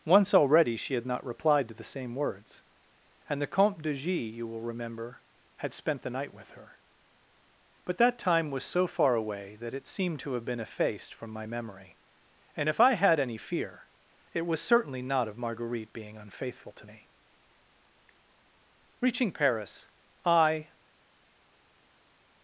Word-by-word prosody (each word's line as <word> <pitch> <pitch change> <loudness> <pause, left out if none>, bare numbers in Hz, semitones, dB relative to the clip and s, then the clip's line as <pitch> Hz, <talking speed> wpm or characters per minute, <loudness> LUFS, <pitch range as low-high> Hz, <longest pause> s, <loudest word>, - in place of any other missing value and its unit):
Once 200 +5 +7
already 155 -6 +7
she 130 +4 -2
had 120 -1 -3
not 125 -1 -3
replied 140 +2 +2
to 115 - -12
the 115 +1 -13
same 125 0 -6
words, 110 -8 -5 0.7
and 145 -1 -2
the 145 - 0
Comte 195 -3 +3
de 155 -1 -1
G, 145 -3 -2
you 115 +1 -7
will 115 0 -8
remember, 115 0 -7 0.4
had - - -5
spent - - -2
the - - -5
night - - -5
with - - -19
her; - - -20 1.1
but 180 0 -4
that 245 +1 +5
time 165 -7 +2
was 135 -1 -3
so 180 +1 +2
far 135 -6 +3
away 105 -3 -4
that 120 +3 -7
it 135 - -8
seemed 175 -6 -1
to 135 0 -5
have 120 -2 -4
been 125 -1 -3
effaced 115 - -3
from 115 - -12
my 110 0 -8
memory, 110 -5 -9 0.6
and 150 +1 0
if 155 - -2
I 255 +2 +8
had 180 -6 +5
any 125 -5 -1
fear, - - -6 0.4
it 165 0 -2
was 165 -2 +1
certainly 230 - +3
not 130 -2 0
of 105 +2 -10
Marguerite 115 -1 -5
being 110 -1 -11
unfaithful 115 +4 -9
to - - -16
me. - - -20 1.9
Reaching 250 -4 +2
Paris, 120 -8 0 0.4
I 160 -2 +4
130 Hz, 160 wpm, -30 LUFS, 115-165 Hz, 1.9 s, I